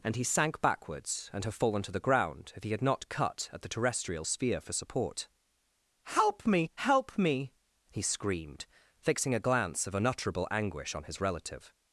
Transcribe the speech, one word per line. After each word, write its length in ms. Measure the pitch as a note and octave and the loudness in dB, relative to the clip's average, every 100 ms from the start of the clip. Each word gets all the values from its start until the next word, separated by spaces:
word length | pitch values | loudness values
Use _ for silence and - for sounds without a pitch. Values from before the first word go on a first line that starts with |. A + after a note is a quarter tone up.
And 120 | A#2 | 0
he 80 | A2+ | 0
sank 380 | B2 - D#3 - | 2 2 2 2
backwards, 680 | C3+ - - D2 - - - | 2 2 -4 -8 -6 -8 -6
and 140 | G2+ | -4
have 80 | G#2+ | -4
fallen 300 | - A#2+ G#2 | 2 2 2
to 80 | G2 | 0
the 80 | F#2+ | 0
ground 540 | - C3 E2+ C2+ - | 4 4 4 -4 -14
if 80 | - | -10
he 80 | G#2+ | -4
had 100 | G#2+ | 0
not 280 | C3 C3 - | 2 0 -2
cut 400 | - A2 - - | 0 0 -2 -10
at 80 | - | -10
the 80 | G#2 | -8
terrestrial 560 | - B2 - - E2 | 0 0 0 -4 -4
sphere 380 | D#2+ - B2 F#2+ | -4 -2 0 0
for 120 | - | -2
support. 560 | - - - F#2+ - - _ _ _ _ _ _ _ | -8 -4 -4 -4 -6 -12 _ _ _ _ _ _ _
"Help 440 | - - G#4+ - A3+ | -2 2 2 2 2
me 240 | F#3 D#3+ - | 2 2 -2
help 420 | B3+ C4+ - - | 4 4 2 2
me!" 340 | F3+ C3 C3+ _ _ _ _ | 2 2 -4 _ _ _ _
he 100 | G#2+ | -6
screamed, 640 | - - G2+ F2+ D2+ C2+ - _ _ _ | -4 -2 -2 -2 -6 -14 -18 _ _ _
fixing 360 | - D3+ C#3 | 0 0 2
a 40 | A#2 | 2
glance 480 | B2+ B2+ F#2 D2 - | 2 2 0 -4 -2
of 80 | |
unutterable 520 | G2 A#2+ B2+ G#2 F2+ F2 | 2 0 0 -2 -2 0
anguish 440 | G#2+ G#2 D2+ C2+ | 0 -2 -4 -6
on 80 | D#2 | -8
his 160 | - D#2 | -8 -2
relative. 520 | G2 E2 - C2 - _ _ | -2 -2 -8 -12 -16 _ _